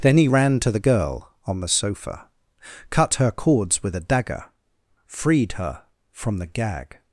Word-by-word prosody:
Then 140 +1 +6
he 160 -3 +7
ran 135 0 +4
to 125 - +2
the 110 - -1
girl 100 - 0
on 95 -1 -4
the 90 - -7
sofa, 100 +2 -1 0.6
cut 160 0 +3
her 130 -3 +2
cords 105 - +2
with 100 -2 -5
a 90 - -5
dagger, 125 +8 -2 0.6
freed 150 -6 0
her - - -8 0.3
from 105 -4 -5
the 90 - -7
gag. 85 - -7
110 Hz, 170 wpm, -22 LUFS, 95-135 Hz, 0.6 s, he